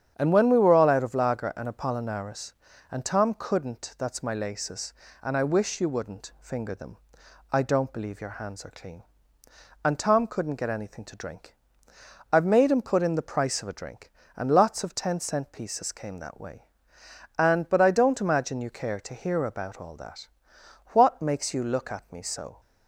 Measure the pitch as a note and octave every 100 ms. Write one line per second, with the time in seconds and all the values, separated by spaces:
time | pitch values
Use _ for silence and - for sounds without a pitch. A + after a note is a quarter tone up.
0 | _ - D3 F#3+ A#3+ B3 F#3+ E3 D#3 C3+
1 | B2 C3 B2 A#2+ A2+ - A#2+ - C3+ A#2+
2 | A2+ G#2+ G2+ G#2+ - _ _ - _ C3+
3 | - F#3+ A3 G#3+ - F#3+ C3 A#2 - -
4 | B2+ - B2 A2 G#2 G2+ - F#2 - _
5 | - - C3 C3+ C#3+ F3+ G#3 - E3+ B2+
6 | G#2+ G2+ - - - B2+ G#2+ F#2+ C2 -
7 | _ _ - - _ C3+ C3 C#3 C3+ A#2
8 | G#2+ G2+ G#2 - G#2+ G2 - - F#2+ E2+
9 | - _ _ _ _ - - - D3+ D3
10 | G#3+ A3 A#3 - D#3 C3+ A#2 A2 G#2+ -
11 | G#2 G#2 F2+ E2 - _ _ _ _ -
12 | - - - D#3+ F3+ A3 C#4 C4 - F#3
13 | F3 D#3+ - - C3 - G2+ - D2 -
14 | - _ _ - B2+ D#3+ G#3+ - F#3 -
15 | F#3 F3 - D3 C#3 - A2 - - -
16 | G#2+ F#2 D2+ - F2+ - _ _ _ _
17 | - - - - E3 E3 D#3+ F#3 F#3+ F#3+
18 | B3+ C4 F#3+ D3 C3 B2+ A#2+ - A#2 G2+
19 | - B2 F3+ F3 B2+ G2+ F#2+ - E2+ D#2
20 | A#1+ - - _ _ - - - _ A3
21 | B3+ - D3+ C#3+ - C3+ A#2+ B2+ - G2+
22 | _ - - - D#2 - _ _